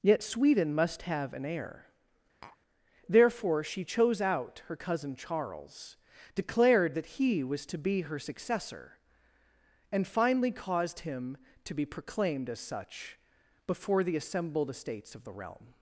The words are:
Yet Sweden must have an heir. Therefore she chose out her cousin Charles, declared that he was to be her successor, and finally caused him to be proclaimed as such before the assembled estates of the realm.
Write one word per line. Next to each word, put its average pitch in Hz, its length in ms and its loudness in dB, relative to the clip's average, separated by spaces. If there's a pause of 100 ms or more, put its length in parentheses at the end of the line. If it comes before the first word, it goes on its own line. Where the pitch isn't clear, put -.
Yet 202 200 6
Sweden 226 500 4
must 160 300 0
have 143 300 -2
an 135 120 -6
heir. 151 420 -8 (1200)
Therefore 202 560 4
she - 220 -8
chose 233 360 2
out 175 460 -2
her 170 80 -8
cousin 143 400 -4
Charles, 95 840 -8 (360)
declared 202 640 4
that 156 220 -6
he 240 260 2
was 139 240 -2
to 180 100 -6
be 185 240 0
her 151 160 -6
successor, - 800 -8 (920)
and 196 160 0
finally 247 440 2
caused 175 500 -4
him 131 360 -6 (280)
to 160 100 -10
be 147 100 0
proclaimed 143 640 -4
as 117 100 -8
such - 600 -10 (480)
before 190 360 0
the 170 120 0
assembled 156 540 -2
estates 117 440 -10
of 117 100 -16
the 107 100 -12
realm. 95 340 -12 (140)